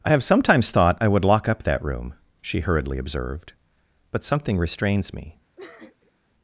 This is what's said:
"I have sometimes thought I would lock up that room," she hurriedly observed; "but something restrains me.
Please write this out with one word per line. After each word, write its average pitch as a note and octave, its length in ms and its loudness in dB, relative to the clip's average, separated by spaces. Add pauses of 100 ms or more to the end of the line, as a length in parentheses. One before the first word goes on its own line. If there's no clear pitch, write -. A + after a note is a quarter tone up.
"I - 60 -2
have D3 140 2
sometimes G#3+ 480 2
thought F2+ 280 4
I A2+ 80 2
would G2+ 160 4
lock G#2 240 2
up A2 140 -2
that C#2 220 -2
room," B1+ 320 -6 (260)
she - 200 -4
hurriedly D2+ 360 -2
observed; C2+ 560 -8 (560)
"but - 140 -6
something D3 340 -2
restrains G2+ 560 -2
me. - 220 -16 (1080)